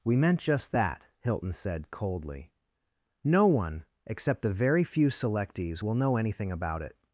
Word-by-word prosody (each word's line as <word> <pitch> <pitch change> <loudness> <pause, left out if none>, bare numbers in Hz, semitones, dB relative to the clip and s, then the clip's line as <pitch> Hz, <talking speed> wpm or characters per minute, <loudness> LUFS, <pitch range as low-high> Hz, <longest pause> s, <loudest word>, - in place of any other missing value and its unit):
We 115 0 +3
meant 165 +6 +5
just 150 -5 0
that," - - 0
Hilton 90 +1 -3
said, 85 -4 -6
coldly. 80 -9 -7 0.7
"No 185 +8 +6
one 85 - +1 0.2
except - - -2
the 110 - 0
very 130 - +3
few 155 -2 +3
selectees 100 -9 -2
will 105 +1 -1
know 130 +1 +2
anything 105 -3 -2
about 80 -2 -4
it. - - -11
105 Hz, 160 wpm, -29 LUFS, 85-135 Hz, 0.7 s, No